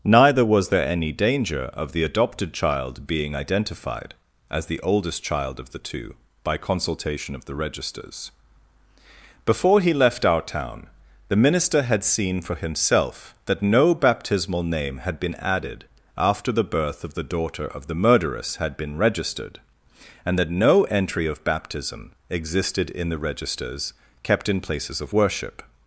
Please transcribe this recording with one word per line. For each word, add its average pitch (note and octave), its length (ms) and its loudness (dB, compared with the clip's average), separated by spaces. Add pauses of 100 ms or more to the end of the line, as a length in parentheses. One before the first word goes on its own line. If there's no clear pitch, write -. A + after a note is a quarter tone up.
Neither B2 400 8
was G#2+ 260 4
there E2+ 180 2
any D#2+ 240 0
danger F#2 540 0 (100)
of D2+ 160 -6
the E2 120 0
adopted F#2+ 500 -2
child C#2 520 -2
being D2 300 -4
identified C#2+ 800 -4 (340)
(as D#2+ 160 -4
the - 140 -4
oldest F2+ 420 0
child C2+ 380 -4
of B1 100 -14
the - 100 -12
two) A#1 360 -10 (280)
by D#2 140 -2
consultation D#2 760 -4
of C2 100 -14
the C#2+ 80 -10
registers. - 800 -10 (1120)
Before F#3 340 4
he F3 140 4
left B2+ 320 4
our E2+ 160 4
town, A#1+ 460 -8 (400)
the G2+ 80 0
Minister D3 480 4
had A#2+ 200 0
seen F#2 380 -2
for E2+ 140 -4
himself D#2+ 800 -2 (100)
that G2 160 0
no A#2+ 320 4
baptismal G2+ 720 0
name D2+ 340 -2
had D#2+ 220 -6
been E2+ 160 -4
added, F2+ 500 -4 (320)
after G2+ 340 0
the A2 120 2
birth D#2+ 400 -2
of D2+ 100 -12
the E2 120 -6
daughter D#2+ 440 -4
of C#2 200 -12
the D#2+ 80 -4
murderess E2+ 600 2
had D#2 220 -4
been D2 180 -8
registered, E2+ 640 -2 (640)
and F2+ 160 0
that E2 100 0
no B2 360 4
entry F#2 420 0
of D2+ 160 -6
baptism C#2 680 -6 (180)
existed F2 600 -2
in E2+ 200 -4
the E2 80 -2
registers C#2 720 -6 (320)
kept - 240 0
in G2 140 0
places D2 400 -6
of D2 120 -8
worship. G2+ 520 0 (220)